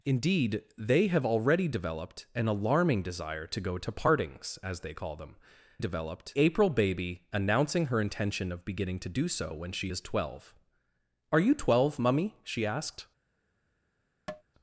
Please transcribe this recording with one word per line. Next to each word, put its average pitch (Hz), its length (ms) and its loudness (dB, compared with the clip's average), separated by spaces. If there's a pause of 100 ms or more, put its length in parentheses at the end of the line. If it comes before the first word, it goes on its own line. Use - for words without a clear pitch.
Indeed, 131 600 2 (120)
they 131 300 4
have 170 180 2
already 123 420 2
developed 85 680 -6
an 113 140 0
alarming 110 560 2
desire 82 420 -6
to 101 160 -6
go 90 160 -2
to - 140 -6
"partings" - 720 -2
as 95 160 -6
they 78 160 -10
call 78 200 -8
them, 78 200 -14 (420)
developed 82 600 -6
April 170 320 4
baby 92 640 0
announcing 120 540 2
her 120 120 0
intention 101 520 -2
of 87 140 -10
beginning 92 340 -4
to - 100 -8
do 131 180 -2
so 82 280 -6
when 85 160 -8
she 92 200 -4
is 90 120 -6
twelve. 73 560 -6 (760)
"Are 156 60 4
you 220 160 4
twelve, 131 460 4
Mummy?" 139 420 2
she - 240 -2
asked. 117 400 -6 (1600)